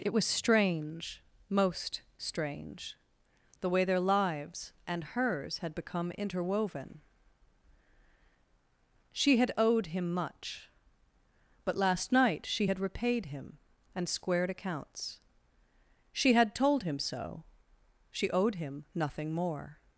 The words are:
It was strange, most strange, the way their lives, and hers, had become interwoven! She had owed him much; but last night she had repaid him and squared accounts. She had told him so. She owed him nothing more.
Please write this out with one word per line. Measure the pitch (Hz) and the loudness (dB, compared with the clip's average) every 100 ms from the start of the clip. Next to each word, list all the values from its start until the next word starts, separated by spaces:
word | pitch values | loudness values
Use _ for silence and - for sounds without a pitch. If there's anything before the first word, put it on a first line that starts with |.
It | 208 | 2
was | 226 | 2
strange, | - - - 220 196 165 151 165 - - _ _ - | 0 0 4 4 4 0 -4 -8 -10 -12 _ _ -2
most | 196 131 165 - - - _ | 2 2 0 -8 -10 -14 _
strange, | - - 147 147 156 175 - - _ _ _ _ _ - | -8 -4 -6 -6 -12 -12 -14 -14 _ _ _ _ _ -6
the | 185 | 0
way | 185 | 2
their | 185 185 | 4 2
lives, | 185 196 190 151 156 - - _ - | 4 4 2 -2 -8 -12 -14 _ -6
and | 170 | -6
hers, | 151 240 254 156 143 - | -4 -2 0 -2 -4 -6
had | 165 | -6
become | 156 - 175 175 | -6 -4 -4 -4
interwoven! | - 202 175 175 202 214 143 - 151 - _ _ _ _ _ - - _ _ _ _ _ _ _ _ _ _ _ _ _ | -4 -4 -2 -2 0 -2 -6 -12 -16 -20 _ _ _ _ _ -20 -20 _ _ _ _ _ _ _ _ _ _ _ _ _
She | - 285 240 | 0 4 6
had | 165 - | 4 4
owed | 226 233 170 | 4 4 0
him | 180 175 | -2 0
much; | 180 160 - - - - _ _ _ _ _ _ _ _ _ | -2 -2 -6 -12 -12 -16 _ _ _ _ _ _ _ _ _
but | - 185 | -4 0
last | 190 180 - | 2 0 2
night | 254 240 160 - | 4 4 2 -4
she | - | -2
had | 202 190 | 0 0
repaid | 190 - 240 240 160 | -2 -2 -2 -2 -4
him | 139 - 151 _ _ _ | -10 -12 -18 _ _ _
and | 190 175 | -4 -4
squared | - - 175 180 | -4 0 0 0
accounts. | 185 190 156 - - - - _ _ _ _ _ _ _ _ _ | -4 -6 -6 -8 -10 -12 -12 _ _ _ _ _ _ _ _ _
She | - 269 | 2 6
had | 233 226 | 6 6
told | - 277 285 | 4 4 4
him | 180 143 | 0 -4
so. | - 123 - 160 - - _ - _ _ _ | -4 -4 -6 -8 -14 -20 _ -20 _ _ _
She | - 202 | -4 0
owed | 185 214 | 2 2
him | 202 147 143 - | 0 -6 -8 -6
nothing | 170 151 - 156 | -2 -2 -2 -4
more. | 160 175 147 143 151 _ | -2 -2 -4 -8 -16 _